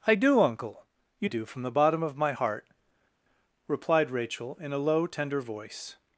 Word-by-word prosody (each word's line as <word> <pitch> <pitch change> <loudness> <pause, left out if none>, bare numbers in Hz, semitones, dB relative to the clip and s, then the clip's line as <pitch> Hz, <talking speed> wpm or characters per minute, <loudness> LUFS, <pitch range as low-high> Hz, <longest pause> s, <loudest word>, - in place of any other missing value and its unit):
"I 220 - +8
do, 265 +2 +6
uncle; 115 - -1 0.3
you 205 - -1
do 115 - -2
from 125 - -11
the 125 0 -5
bottom 155 +4 +4
of 145 -3 -5
my 150 -2 +1
heart," 125 - -3 1.0
replied 160 -5 +2
Rachel 120 -1 -5
in 145 -3 -9
a 140 0 -2
low 155 +3 +2
tender 145 -4 -3
voice. 110 -4 -10
145 Hz, 175 wpm, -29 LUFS, 125-160 Hz, 1.0 s, I